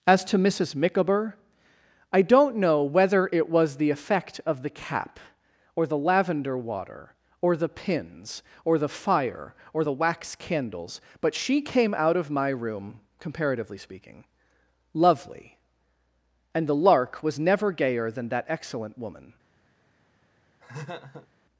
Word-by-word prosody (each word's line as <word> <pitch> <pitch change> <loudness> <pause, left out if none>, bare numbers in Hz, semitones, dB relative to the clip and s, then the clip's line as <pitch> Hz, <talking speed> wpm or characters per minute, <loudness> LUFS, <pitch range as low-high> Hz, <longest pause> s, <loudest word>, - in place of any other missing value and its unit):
As 185 0 +7
to 205 +2 +1
Missus 190 -4 +1
Micawber, 195 +7 +1 0.8
I 190 - +6
don't 265 +6 +6
know 165 -8 +3
whether 185 +5 +4
it 165 -1 +1
was 165 -4 +2
the 150 0 +2
effect 150 +6 -3
of 145 -5 -3
the 150 - -4
cap, - - -7 0.6
or 165 - +1
the 155 -1 -2
lavender 155 -5 +1
water, 115 -2 -9 0.3
or 175 0 +2
the 165 0 -2
pins, 150 - -7 0.2
or 165 0 +4
the 150 -1 -2
fire, - - -2 0.2
or 160 0 0
the 145 -2 -2
wax 165 +4 -2
candles, 120 - -6 0.2
but - - 0
she 280 +3 +1
came 245 -7 +1
out 160 +2 +2
of 165 -5 -3
my 140 -1 0
room, 110 -4 -7 0.2
comparatively 135 - -4
speaking, 95 -1 -19 0.7
lovely. 170 -1 +1 1.0
And 160 -1 -1
the 145 - +1
lark 130 -1 +4
was 155 -2 -3
never 200 +5 +2
gayer 120 -7 -1
than 120 0 -8
that 120 0 -3
excellent 115 -8 -7
woman. 110 -4 -14
160 Hz, 135 wpm, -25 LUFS, 135-185 Hz, 1.0 s, As